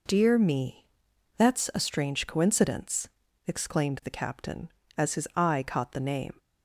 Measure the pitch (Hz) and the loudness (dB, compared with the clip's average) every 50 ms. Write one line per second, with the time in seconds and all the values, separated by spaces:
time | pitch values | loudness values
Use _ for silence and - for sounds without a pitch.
0 | _ - 196 196 220 233 240 233 220 170 143 135 131 127 - - _ _ _ _ | _ 2 2 4 6 6 6 6 4 4 4 0 -2 -4 -8 -16 _ _ _ _
1 | _ _ _ _ _ _ _ - 220 247 254 - - - - 190 - - - 160 | _ _ _ _ _ _ _ 4 4 4 4 2 -6 -4 -4 -4 -4 -2 -2 -2
2 | 147 143 139 - - - - 160 165 202 - - 208 - 113 76 - - - - | -2 -2 -4 -6 -6 -2 0 2 4 4 6 4 4 2 2 -6 -6 -6 -6 -6
3 | - - _ _ _ _ _ _ _ - 170 - - - - 160 147 143 139 131 | -6 -8 _ _ _ _ _ _ _ -8 -6 -6 -8 -2 -2 0 0 0 -4 -6
4 | _ - - - 131 123 123 - - - - - 170 170 _ _ _ _ _ - | _ -12 -8 -8 -8 -8 -8 -10 -10 -10 -8 -8 -10 -14 _ _ _ _ _ -2
5 | 151 147 - 165 143 - _ 175 175 170 151 135 135 - - 139 123 _ - 135 | -2 -2 -2 -6 -8 -4 _ 0 0 2 0 0 -4 -4 -4 -4 -4 _ -6 -6
6 | 131 139 143 135 127 - - _ _ _ _ _ | -4 -2 -4 -4 -6 -8 -12 _ _ _ _ _